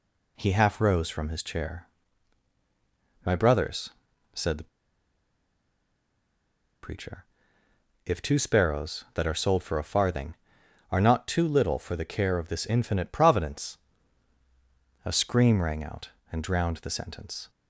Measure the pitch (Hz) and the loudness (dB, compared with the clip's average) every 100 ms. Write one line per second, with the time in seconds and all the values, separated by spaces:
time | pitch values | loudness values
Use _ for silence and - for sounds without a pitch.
0 | _ _ _ - 101 95 107 - 110 90 | _ _ _ -4 -2 4 2 4 2 2
1 | 80 - 78 80 - 85 76 82 - _ | 0 -4 -6 -6 -6 -6 -6 -10 -16 _
2 | _ _ _ _ _ _ _ _ _ _ | _ _ _ _ _ _ _ _ _ _
3 | _ _ - 90 117 120 - - - _ | _ _ -2 2 4 4 0 -6 -12 _
4 | _ _ _ - 87 76 - _ _ _ | _ _ _ -6 -4 -4 -8 _ _ _
5 | _ _ _ _ _ _ _ _ _ _ | _ _ _ _ _ _ _ _ _ _
6 | _ _ _ _ _ _ _ _ - 82 | _ _ _ _ _ _ _ _ -14 -12
7 | - - _ _ _ _ _ _ _ _ | -12 -16 _ _ _ _ _ _ _ _
8 | - 85 - - - 110 85 73 76 - | -6 -4 0 0 4 4 2 0 -6 -10
9 | - - 80 76 98 92 - 78 73 101 | -8 -4 -2 -2 0 0 0 -6 -2 0
10 | 95 73 71 - _ _ _ _ _ 95 | 0 -2 -10 -14 _ _ _ _ _ 4
11 | 107 120 - - 170 143 98 65 - 82 | 4 4 0 -2 2 2 2 -2 -4 -6
12 | 80 - 95 90 80 82 - 120 113 98 | -4 -2 0 0 -2 -6 0 0 0 -2
13 | 85 - 160 117 76 73 - - _ _ | -2 4 4 4 -2 -6 -12 -14 _ _
14 | _ _ _ _ _ _ _ _ _ _ | _ _ _ _ _ _ _ _ _ _
15 | 92 - - 120 120 104 82 78 73 - | -2 -2 2 4 6 6 2 -2 -8 -12
16 | - _ _ 82 80 90 85 82 - - | -16 _ _ -8 -2 0 0 -4 -8 -8
17 | - - - - - _ | -8 -12 -12 -14 -14 _